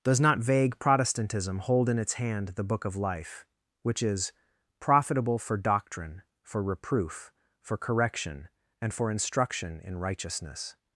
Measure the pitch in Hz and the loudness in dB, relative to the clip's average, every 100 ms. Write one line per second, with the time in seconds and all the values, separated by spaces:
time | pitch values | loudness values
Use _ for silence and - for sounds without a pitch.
0 | - 131 151 139 117 135 135 - 139 135 | 4 4 4 4 4 4 4 2 4 4
1 | 127 - 107 107 95 95 110 127 123 117 | 4 0 -2 -2 -2 -4 2 4 4 2
2 | 107 - 120 107 95 92 98 110 104 98 | 0 -4 -4 -2 -4 -4 -2 -2 -2 -2
3 | 98 87 78 - - _ _ _ 117 113 | -2 -4 -8 -16 -20 _ _ _ -2 0
4 | 113 98 - _ _ _ _ _ - 139 | 0 0 -4 _ _ _ _ _ 4 4
5 | 135 135 117 117 - 107 107 101 - - | 6 0 2 -2 0 0 2 2 0 -10
6 | 82 85 _ _ - 107 98 92 - 127 | -10 -12 _ _ -6 -2 -2 -4 0 0
7 | 82 - - _ _ _ - 107 - 117 | 0 -6 -18 _ _ _ -6 -6 -2 0
8 | 117 - 82 71 82 _ _ _ 113 - | 0 -2 -8 -10 -14 _ _ _ -6 -2
9 | 113 107 - - 127 - 87 80 92 90 | -2 0 -2 0 0 -2 -8 -8 -8 -6
10 | 92 95 82 - 78 - - - _ | -4 -4 -6 -8 -8 -10 -12 -14 _